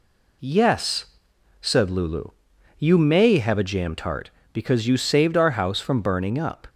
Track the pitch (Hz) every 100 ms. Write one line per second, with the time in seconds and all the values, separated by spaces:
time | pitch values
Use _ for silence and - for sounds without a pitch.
0 | _ _ _ _ 131 175 226 143 - -
1 | - _ _ _ _ _ - 131 95 92
2 | 85 78 - _ _ _ _ _ 151 180
3 | 147 165 233 180 110 104 92 98 87 80
4 | 87 69 - _ _ 113 - 123 113 127
5 | - 147 165 165 165 110 92 98 - 135
6 | 98 92 95 127 160 - -